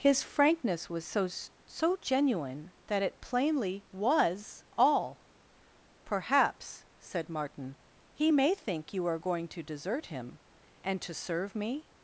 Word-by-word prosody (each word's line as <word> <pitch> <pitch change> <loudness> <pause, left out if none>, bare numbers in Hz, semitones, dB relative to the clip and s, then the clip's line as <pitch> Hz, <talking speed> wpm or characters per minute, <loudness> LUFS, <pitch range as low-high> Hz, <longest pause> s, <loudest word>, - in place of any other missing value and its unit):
His 280 -1 +6
frankness 285 - +3
was 165 -1 -5
so 200 -3 +1
so 325 - -2
genuine 180 - 0
that 200 -1 +1
it 190 - -2
plainly 245 -8 0
WAS 205 - +1
all. - - +3 0.8
'Perhaps,' - - +1
said 170 -3 -5
Martin, 145 -4 -6 0.4
'he 310 +1 +3
may 295 +3 +6
think 175 - -6
you 185 -2 -1
are 165 -1 0
going 170 0 -2
to 165 -3 -10
desert 185 - -4
him, 125 -6 -9 0.4
and 190 0 -2
to 175 - -6
serve 175 +4 -3
me? 235 +9 -4
190 Hz, 135 wpm, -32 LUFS, 165-265 Hz, 0.8 s, His